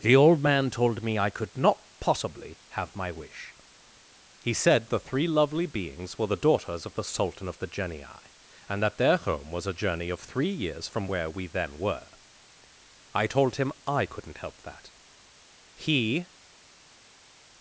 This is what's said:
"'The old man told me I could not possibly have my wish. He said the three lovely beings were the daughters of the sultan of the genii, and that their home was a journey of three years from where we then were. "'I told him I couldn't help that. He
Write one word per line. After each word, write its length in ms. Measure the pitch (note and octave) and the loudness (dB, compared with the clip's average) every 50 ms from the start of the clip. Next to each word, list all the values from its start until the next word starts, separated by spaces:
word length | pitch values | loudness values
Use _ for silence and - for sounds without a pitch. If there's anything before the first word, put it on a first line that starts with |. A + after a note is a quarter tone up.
"'The 140 | - A2+ B2+ | 6 8 8
old 260 | C3+ C#3+ D#3+ F3 D3 | 10 10 8 8 6
man 280 | C#3 D3 C#3+ C#3 C3+ C3 | 4 4 4 4 2 0
told 340 | - A#2 A#2+ A#2+ A2+ G2 A2 | 0 2 2 2 2 0 -2
me 160 | A2+ A2 G#2 | -2 0 2
I 100 | G2 G#2 | 0 0
could 280 | - - A2 G2 - | -2 -4 -8 -8 -4
not 420 | B2+ C#3 G3 - - - - - - | 2 4 4 4 2 -8 -20 -16 -4
possibly 580 | - F#3 D3+ - - F#2+ C#2+ - D#2+ D#2 D#2+ - - - | 0 0 0 0 -2 -6 -8 -10 -14 -14 -16 -18 -20 -10
have 260 | - G2+ F#2 - - | -6 -6 -6 -6 -6
my 160 | G2+ F#2 F2+ | -6 -6 -6
wish. 440 | E2 D#2+ D2 C#2 - - - - - - - - - - - - - - - - - - - - - - | -6 -8 -12 -14 -14 -16 -16 -16 -18 -20 -20 -20 -20 -20 -20 -20 -20 -20 -20 -20 -20 -20 -20 -20 -20 -6
He 120 | - B2 A2 | -4 -2 -2
said 360 | - - E3+ D3+ A#2+ A2+ - | 2 4 4 4 4 4 0
the 100 | A#2+ G#2+ | -2 -2
three 280 | - - - C3+ D#3+ | -2 -2 -2 0 0
lovely 400 | E3+ D#3 D3+ D3+ C#3+ D3+ D#3+ F3 | 2 4 2 2 2 2 -4 -4
beings 520 | D#3+ - G#2 F2+ D2+ C2+ D#2+ F2+ F2+ - | -2 -4 -4 -4 -4 -6 -8 -10 -10 -2
were 100 | - A2+ | -4 0
the 100 | F#2+ G2+ | 0 0
daughters 480 | F#2 - D3+ D3 A2 - - E2+ E2+ - | 2 4 4 4 4 0 -6 -8 -6 -8
of 80 | G2 - | -6 -6
the 100 | - G2+ | -6 -6
sultan 440 | - - - G#2 F2+ - - G2 | -4 -2 -2 -2 -2 -2 -6 -8
of 100 | F#2 E2+ | -8 -6
the 100 | - F#2 | -6 -8
genii, 380 | E2+ - - F#2+ F2 E2 D2 C#2 A#1+ B1+ - - - - - - - - - - - | -6 -4 -6 -4 -4 -6 -10 -12 -16 -18 -20 -20 -20 -20 -20 -20 -20 -20 -20 -8 -6
and 120 | G2+ G2+ | -2 0
that 140 | G#2 G#2 - | 0 0 2
their 220 | - B2 C#3+ F3 | 2 4 4 4
home 340 | F3 - G2+ E2 D2 C#2+ D2+ | 2 2 -2 -2 -2 -4 -6
was 160 | D#2+ F2 - | -6 -4 -4
a 60 | G2 F2+ | -4 -4
journey 340 | - G#2 F#2+ E2+ E2+ E2+ | -2 -2 -2 0 -2 -2
of 120 | F2 F2 - | -4 -4 -6
three 320 | - - - C3 C#3+ F#3+ | -8 -8 -4 -2 -2 -2
years 360 | G3+ D#3+ G#2 E2 C#2+ E2 E2+ | -2 -2 -4 -4 -4 -6 -10
from 200 | - - A2 G2 | -6 -4 -4 -2
where 240 | F#2+ G2 F2+ E2 D#2+ | -2 -2 -2 -2 -4
we 160 | D#2 F#2+ F#2 | -4 -6 -8
then 320 | E2+ - F#2 E2+ D2 C#2+ D2 | -4 -4 -4 -4 -4 -4 -4
were. 300 | F2+ G#2 D#2+ C2 - - - - - - - - - - - - - - - - - - - - - - - | -2 -2 -2 -2 -8 -16 -20 -20 -20 -20 -20 -20 -20 -20 -20 -20 -20 -20 -20 -20 -20 -20 -20 -20 -20 -4 -2
"'I 120 | G2 A2 | -2 0
told 280 | A2 - C3+ C#3 B2+ - | 2 2 2 2 2 2
him 180 | - C3+ C3+ - - - | -2 -4 -4 -4 -6 -6
I 180 | - C#3+ C3+ G#2 | -2 0 0 0
couldn't 300 | - - - - D#2+ D2 | -2 -4 -14 -14 -14 -12
help 240 | - - D#2 - - | -10 -10 -10 -12 -12
that. 300 | - F2 - - - - - - - - - - - - - - - - - - - - - | -16 -16 -16 -16 -20 -20 -20 -20 -20 -20 -20 -20 -20 -20 -20 -20 -20 -20 -20 -20 -20 -20 -20
He 520 | - - D#3+ D#3 C3 A#2 A2 B2 E3+ F3 - - - - - - - - - - - - - - - - - - - - - - - - - - - | -8 -2 0 0 2 2 0 0 -2 -4 -8 -18 -20 -20 -20 -20 -20 -20 -20 -20 -20 -20 -20 -20 -20 -20 -20 -20 -20 -20 -20 -20 -20 -20 -20 -20 -20